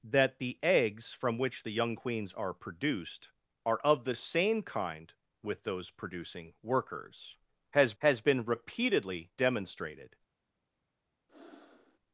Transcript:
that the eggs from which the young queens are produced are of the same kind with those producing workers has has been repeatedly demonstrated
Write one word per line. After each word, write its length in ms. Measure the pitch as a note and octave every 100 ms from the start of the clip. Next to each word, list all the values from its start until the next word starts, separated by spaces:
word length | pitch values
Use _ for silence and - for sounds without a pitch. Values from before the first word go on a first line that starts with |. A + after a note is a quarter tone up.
that 360 | A2 C#3 C3+ _
the 180 | B2+ -
eggs 500 | E3 F3+ A2+ G#2+ -
from 240 | - B2+ A2+
which 240 | C3 -
the 100 | A2+
young 240 | G#2+ A#2
queens 380 | A2 B2+ A2+ G2
are 220 | - G2
produced 760 | F2 - E2+ C#3+ A2 E2 - - _ _ _ A#2
are 100 | A2+
of 200 | D3 D3
the 120 | B2+
same 480 | A#2+ - E3 G3 A3+
kind 500 | - A2 F2+ D#2+ D#2+ _ _ _
with 180 | G#2 F#2+
those 300 | A2 F#2 F2+
producing 640 | - G2 F2+ D#2+ F2+ E2 _
workers 760 | G#2+ B2+ - D#2+ - - - - _ _ _
has 200 | C#3+ C3 G#2
has 200 | D3+ B2
been 240 | D3 C3
repeatedly 880 | A2+ A#2 - - B3 E3 G2 F2+ E2 -
demonstrated 800 | B2+ A#2+ F#2 - D#2+ C#2+ C2 _ _ _ _ _ _ _ _ _ _ _ _ - - - - _ _ _ _